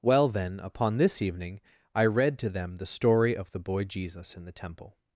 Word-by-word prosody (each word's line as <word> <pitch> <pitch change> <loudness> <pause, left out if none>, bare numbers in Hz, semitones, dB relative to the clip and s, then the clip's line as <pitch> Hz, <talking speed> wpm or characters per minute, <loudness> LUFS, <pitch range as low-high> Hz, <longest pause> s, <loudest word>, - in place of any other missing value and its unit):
Well, 135 +4 +6
then, 95 -4 -5
upon 110 +4 -2
this 190 - +3
evening 90 0 -5 0.3
I 110 0 +4
read 130 +5 +2
to 110 - -2
them 90 -2 -7
the 95 +1 -9
story 115 +2 +3
of 90 -2 -10
the 95 - -8
boy 95 +2 -3
Jesus 90 -2 -10
in 90 -2 -16
the 90 - -14
temple. 85 -2 -15
95 Hz, 210 wpm, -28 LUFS, 90-115 Hz, 0.3 s, Well